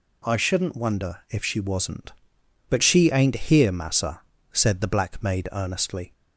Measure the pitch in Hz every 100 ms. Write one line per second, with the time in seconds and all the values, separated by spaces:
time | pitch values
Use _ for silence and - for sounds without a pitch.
0 | _ _ - 117 - 185 180 - 113 101
1 | 92 85 _ 107 - 113 98 95 - -
2 | - - _ _ _ _ _ 123 - 180
3 | 165 135 135 - - 156 113 90 82 -
4 | 78 - _ _ _ - 117 92 98 104
5 | 90 - 101 92 - 98 92 90 - 95
6 | 90 _ _